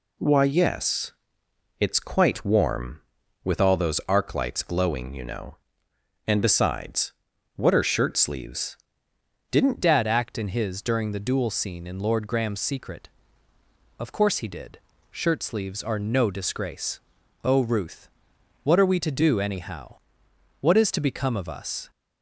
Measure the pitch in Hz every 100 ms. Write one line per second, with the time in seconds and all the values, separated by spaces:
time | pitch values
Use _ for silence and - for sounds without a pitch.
0 | _ _ 156 143 139 147 160 - - -
1 | - _ _ _ _ _ _ _ 101 -
2 | - - 165 - 101 107 73 57 62 73
3 | _ _ _ _ 92 87 98 92 85 76
4 | - 98 - 78 62 - - 90 92 67
5 | 64 69 60 53 65 - _ _ _ _
6 | _ _ - 104 104 - 98 55 - -
7 | - _ _ _ _ - 123 156 - -
8 | 135 - - 69 58 60 - - _ _
9 | _ _ _ _ _ 131 269 - 175 143
10 | 107 117 120 - 104 113 104 92 - 117
11 | 107 101 104 135 120 - 101 87 87 95
12 | 107 113 107 117 110 101 - 135 - 87
13 | - _ _ _ _ _ _ _ _ _
14 | - - 208 - 104 87 64 - _ _
15 | _ - 170 156 - 110 95 95 113 107
16 | 104 127 110 95 92 - 92 - - -
17 | _ _ _ _ - 135 117 113 85 -
18 | - _ _ _ _ _ 135 180 190 185
19 | 160 135 165 107 101 95 90 80 58 -
20 | _ _ _ _ _ _ 143 202 220 -
21 | 143 - 135 110 85 73 - - - _
22 | _ _